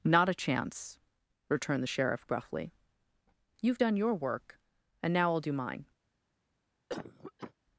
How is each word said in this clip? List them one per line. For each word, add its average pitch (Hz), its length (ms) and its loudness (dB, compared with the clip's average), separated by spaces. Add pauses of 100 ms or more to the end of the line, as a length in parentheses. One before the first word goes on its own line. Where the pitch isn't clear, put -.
"Not 170 260 6
a 180 40 0
chance," - 640 -4 (500)
returned 143 340 0
the 127 40 -2
sheriff - 420 -2
gruffly. 117 440 -6 (920)
"You've 240 180 0
done 226 200 2
your 214 180 2
work, 131 460 -4 (420)
and 170 120 0
now 175 180 4
I'll 165 80 2
do 151 120 -2
mine." 131 340 -4 (1900)